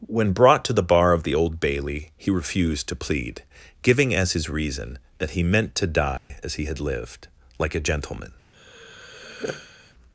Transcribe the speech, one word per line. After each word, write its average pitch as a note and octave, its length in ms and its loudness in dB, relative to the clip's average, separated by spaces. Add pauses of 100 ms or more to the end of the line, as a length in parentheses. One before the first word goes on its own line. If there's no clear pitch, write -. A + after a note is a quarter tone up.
When A2 240 2
brought B2 340 6
to - 80 -2
the G#2 80 4
bar F2 320 6
of E2+ 80 2
the D2+ 140 -2
Old D#2+ 240 0
Bailey C#2+ 580 -4
he - 140 -2
refused E2+ 580 0
to - 80 -6
plead, B1+ 480 -6 (380)
giving B2 340 4
as F#2 160 0
his D#2+ 180 -2
reason C2+ 480 -6 (200)
that - 140 -6
he F2 120 -2
meant G2 320 0
to G2 120 0
die D2 540 -2
as - 120 -8
he D2+ 120 -6
had C#2+ 140 -6
lived, C2 480 -8 (300)
like D#2+ 180 -2
a D#2+ 60 -2
gentleman. D2+ 500 -6 (1800)